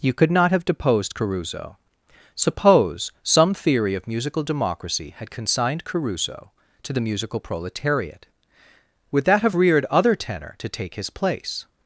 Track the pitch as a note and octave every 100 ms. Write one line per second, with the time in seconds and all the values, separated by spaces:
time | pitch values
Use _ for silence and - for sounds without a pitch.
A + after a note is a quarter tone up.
0 | C3 - D#3+ F3+ F3 F#3 E3+ E3 C#3+ A2
1 | G2 - G#2+ F#2+ D#2+ - D#2 - _ _
2 | _ _ _ - - - G3+ F3 F#2 D#2
3 | - _ - - F3 G3 - B2+ G#2 F#2+
4 | A2+ A2+ C3+ D#3+ D3+ D3+ G2+ E2 F2 -
5 | D#2+ - A2 - G#2+ - B2 D#3+ - F3
6 | C3 F2 - - - _ _ _ - C3
7 | A2+ G2+ A2 A2 - E2+ F2 - D3 C#3+
8 | E2+ - _ _ _ _ _ _ _ _
9 | _ C#3+ C#3 G3+ A3 F3 F3+ D#3 C3+ D#3
10 | A3+ G#3 - F2+ - - A2+ - F#2 -
11 | G2 - F#3+ D3 - - - _